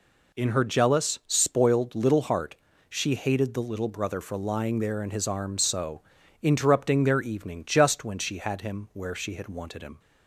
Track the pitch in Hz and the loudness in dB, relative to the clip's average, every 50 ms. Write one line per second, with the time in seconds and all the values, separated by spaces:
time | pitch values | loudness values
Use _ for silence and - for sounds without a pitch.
0 | _ _ _ _ _ _ _ - 123 123 110 131 123 120 - 131 120 123 139 156 | _ _ _ _ _ _ _ -2 -2 2 2 2 0 2 2 4 4 4 4 2
1 | 160 - - - _ _ - - - - - 123 127 120 120 120 123 123 - 113 | 2 -2 -6 -8 _ _ 2 2 2 2 4 4 6 6 6 4 0 -2 -4 2
2 | 110 131 147 151 131 - 120 90 78 - - _ _ _ _ _ _ _ - - | 4 4 4 4 4 2 -2 -2 -2 -6 -14 _ _ _ _ _ _ _ -6 -4
3 | - 147 131 - - 135 135 131 135 127 117 127 117 120 110 104 117 113 101 104 | 0 0 -2 0 0 0 2 2 2 0 0 -4 -4 -4 -4 -4 -4 -4 -2 -4
4 | 104 98 101 92 - - 104 98 98 107 107 110 113 113 117 113 110 107 107 107 | -4 -2 -2 -6 -6 -6 -6 -4 -4 -2 -2 -2 -2 0 0 0 -2 -2 -2 -4
5 | 104 101 98 107 101 - 98 98 98 98 98 90 - - - 90 85 80 78 73 | -4 -4 -4 -4 -2 -2 -2 -4 -4 -6 -2 -2 -2 -2 -2 -4 -6 -6 -8 -12
6 | _ _ _ _ _ _ _ _ - 156 147 135 139 143 143 139 - - 139 139 | _ _ _ _ _ _ _ _ 2 2 2 4 6 4 4 4 4 0 2 2
7 | 139 135 135 135 127 123 107 101 - 90 85 85 82 - - 151 147 139 - - | 4 2 2 0 -2 -4 -8 -8 -8 -10 -10 -10 -8 0 4 6 6 6 4 -2
8 | - 113 98 92 - - 101 90 - 107 101 101 - 107 98 101 104 - _ 98 | -6 -8 -6 -6 -6 -6 -8 -6 -4 -6 -6 -4 -6 -6 -6 -8 -10 -10 _ -8
9 | 92 90 90 - - 104 95 87 101 - 90 87 85 82 - - 78 71 71 76 | -6 -6 -6 -6 -8 -8 -8 -10 -10 -10 -10 -10 -10 -10 -12 -14 -14 -14 -16 -18
10 | _ _ _ _ _ | _ _ _ _ _